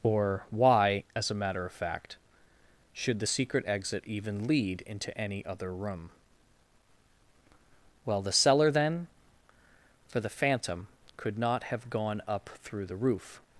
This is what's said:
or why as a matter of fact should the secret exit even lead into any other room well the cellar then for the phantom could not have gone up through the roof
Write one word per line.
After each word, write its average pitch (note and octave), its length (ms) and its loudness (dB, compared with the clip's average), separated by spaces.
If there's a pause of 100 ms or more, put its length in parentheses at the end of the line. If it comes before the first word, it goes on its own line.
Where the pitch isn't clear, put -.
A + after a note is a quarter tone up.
or G#2 460 2
why G#2+ 540 6 (120)
as G#2+ 140 -2
a A2 60 -2
matter F#2+ 300 -2
of F2+ 60 -10
fact - 460 -8 (760)
should A#2 260 -2
the G#2 80 -2
secret - 420 0
exit G2+ 380 -4
even G#2 420 -4
lead A2 400 0
into - 320 -8
any G2+ 280 -6
other F#2 260 -8
room F2+ 360 -8 (2000)
well G2+ 160 0
the G2 100 -2
cellar C#3+ 400 6
then D#3+ 360 2 (1000)
for B2 100 -2
the G#2 100 -4
phantom A#2 580 0 (280)
could G#2+ 220 -4
not A#2+ 260 0
have A#2 260 -6
gone G#2+ 380 -4
up G2+ 220 -4 (140)
through G2+ 220 -6
the F#2 100 -8
roof A2 460 -2 (180)